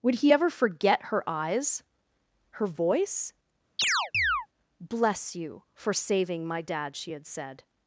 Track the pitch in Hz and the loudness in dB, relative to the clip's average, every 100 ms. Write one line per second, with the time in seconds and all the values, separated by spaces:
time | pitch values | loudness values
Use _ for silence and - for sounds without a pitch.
0 | 247 240 285 285 339 - 233 165 196 - | 2 4 6 8 6 2 0 4 2 2
1 | - 214 - 160 156 220 285 - _ _ | 0 -2 -2 -4 -2 -2 -2 -6 _ _
2 | _ _ _ _ _ - 208 160 170 262 | _ _ _ _ _ -4 -4 0 2 2
3 | 403 - - _ _ _ _ - 1077 - | 0 -4 -8 _ _ _ _ -4 0 0
4 | 932 - - 1077 906 _ _ _ 175 233 | -2 0 0 0 -4 _ _ _ -8 0
5 | 226 196 - 175 160 98 _ - 220 190 | 2 0 -8 -8 -8 -10 _ -6 -4 -2
6 | - 196 180 170 165 165 160 160 147 143 | 0 0 0 -4 -4 -6 -4 -6 -6 -8
7 | - 147 156 - 135 135 _ _ | -10 -12 -12 -12 -12 -14 _ _